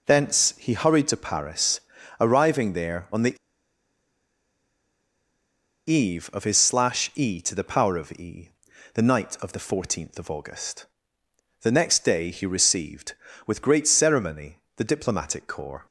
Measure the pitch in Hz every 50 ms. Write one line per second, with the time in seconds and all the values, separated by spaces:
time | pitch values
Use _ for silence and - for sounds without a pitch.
0 | _ - 143 143 143 - - - - - - - - - 117 - - 160 160 156
1 | 143 147 - - - - - 76 73 73 85 - - - - - _ _ _ -
2 | - - - _ 117 113 120 135 151 160 156 143 117 104 85 87 85 85 85 85
3 | 87 _ 101 110 117 127 - - _ _ _ _ _ _ _ _ _ _ _ _
4 | _ _ _ _ _ _ _ _ _ _ _ _ _ _ _ _ _ _ _ _
5 | _ _ _ _ _ _ _ _ _ _ _ _ _ _ _ _ _ 156 160 156
6 | 120 92 87 85 - - - 101 - 107 101 - - - - 123 123 123 - -
7 | - - _ 151 143 113 95 85 - - - 95 95 - - 143 117 101 90 85
8 | 73 - - - 87 87 90 87 85 _ _ _ _ _ _ - - - _ 113
9 | 110 123 131 113 90 - - - - 92 - 101 - - 107 95 90 - - 87
10 | 80 - - - 82 - 80 76 73 - - - - - - - - _ _ _
11 | _ _ _ _ _ _ _ _ _ _ _ _ - 117 120 160 170 - - -
12 | - 127 101 82 85 87 87 - 101 92 92 90 - - - 95 78 76 73 -
13 | - - - _ - - - - - - 107 - - 131 147 156 147 - - -
14 | 151 160 151 131 98 82 76 76 73 76 - _ _ _ _ - 110 - 156 151
15 | - 127 107 87 - - - - _ - - - 69 69 69 67 - _